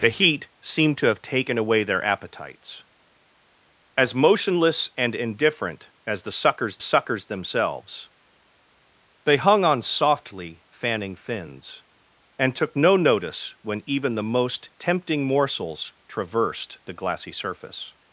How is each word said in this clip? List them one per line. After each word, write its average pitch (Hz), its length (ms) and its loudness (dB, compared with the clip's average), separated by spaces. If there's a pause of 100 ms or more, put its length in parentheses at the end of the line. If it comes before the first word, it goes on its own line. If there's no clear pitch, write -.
The 117 80 4
heat 151 400 0 (120)
seemed 151 360 0
to - 80 0
have 110 160 2
taken 131 380 -2
away 110 240 2
their 95 200 0
appetites. - 800 -6 (1120)
As 123 200 4
motionless 165 800 4
and 120 160 0
indifferent 113 760 -2 (180)
as 107 160 -4
the 107 80 -8
suckers 123 480 0
suckers 131 480 -2
themselves, 92 800 -4 (1160)
they 147 120 6
hung 190 260 6
on 143 200 4
softly 95 880 -2
fanning 107 440 -4
fins, 82 680 -10 (560)
and 131 160 2
took - 200 -2
no 170 220 6
notice 107 640 0
when 107 240 -6
even 135 300 -2
the 107 80 -2
most 123 560 -2
tempting 175 440 -2
morsels 131 680 -2 (140)
traversed 98 800 -4
the 92 80 -12
glassy 90 380 -6
surface. - 600 -10 (200)